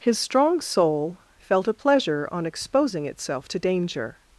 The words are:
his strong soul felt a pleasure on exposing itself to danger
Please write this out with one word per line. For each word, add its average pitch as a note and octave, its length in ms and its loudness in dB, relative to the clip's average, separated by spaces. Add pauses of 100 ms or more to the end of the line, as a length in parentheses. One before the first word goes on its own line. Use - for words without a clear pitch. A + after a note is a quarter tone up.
his A#3 160 2
strong D4+ 460 2
soul D#3+ 560 0 (220)
felt F#3+ 280 0
a G#3+ 60 0
pleasure G#3+ 580 0
on E3+ 140 -6
exposing F#3 640 -2
itself C3+ 420 -8
to F3 140 -6
danger F3 560 -2 (220)